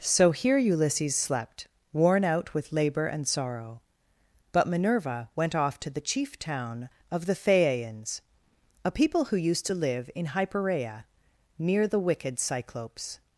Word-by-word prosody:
"So 180 -2 +7
here 255 - +3
Ulysses 155 - +2
slept, 125 -5 -2 0.3
worn 175 +5 +5
out 170 -2 0
with 150 0 -4
labour 155 0 +1
and 150 -3 -5
sorrow; 115 -4 -3 0.7
but 175 - +4
Minerva 175 - 0
went 160 +1 0
off 145 -4 0
to 155 - -7
the 150 - -6
chief 275 - -3
town 125 -5 -6 0.2
of 175 0 -4
the 195 - +2
Phaeacians, 120 - +1 0.6
a 180 - 0
people 310 +2 +3
who 225 - -2
used 170 -2 0
to 195 - 0
live 130 -7 -2
in 175 -1 -4
Hypereia 185 - -2 0.6
near 190 +6 +2
the 210 0 +1
wicked 150 -9 -2
Cyclopes. 120 -3 -5
160 Hz, 150 wpm, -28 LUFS, 130-190 Hz, 0.7 s, So